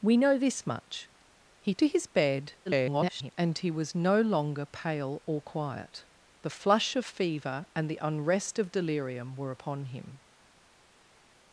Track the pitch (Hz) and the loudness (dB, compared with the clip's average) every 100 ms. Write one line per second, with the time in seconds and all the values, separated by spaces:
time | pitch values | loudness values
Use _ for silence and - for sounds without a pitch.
0 | 202 233 277 277 262 - - 117 - - | 6 6 6 4 2 0 -4 -6 -8 -14
1 | - _ _ _ _ _ - 185 302 349 | -14 _ _ _ _ _ -4 2 2 2
2 | - 190 143 135 143 - 190 139 131 143 | 0 2 2 0 -6 -12 0 2 2 2
3 | 180 - 135 - 170 156 180 160 156 175 | 0 -2 -10 -2 -2 0 -4 -2 -4 0
4 | 180 208 226 175 147 147 143 - 165 151 | 2 4 4 2 0 -4 -8 -6 -4 -2
5 | 135 147 - 151 - 156 143 120 - - | -4 -6 -4 -4 -4 -6 -4 -6 -10 -16
6 | - _ _ _ 156 - 202 214 - 262 | -20 _ _ _ -10 -2 4 4 4 -2
7 | - - 180 151 135 135 - 165 156 160 | -4 -4 -2 -2 -4 -8 -6 -4 -2 -2
8 | 151 156 147 190 - - 180 196 165 151 | -2 0 2 0 0 -4 -2 -2 0 -2
9 | 131 123 123 131 135 127 - 139 135 131 | -4 -6 -8 -8 -8 -8 -8 -6 -8 -10
10 | - 135 _ _ _ _ _ _ _ _ | -14 -18 _ _ _ _ _ _ _ _
11 | _ _ _ _ _ | _ _ _ _ _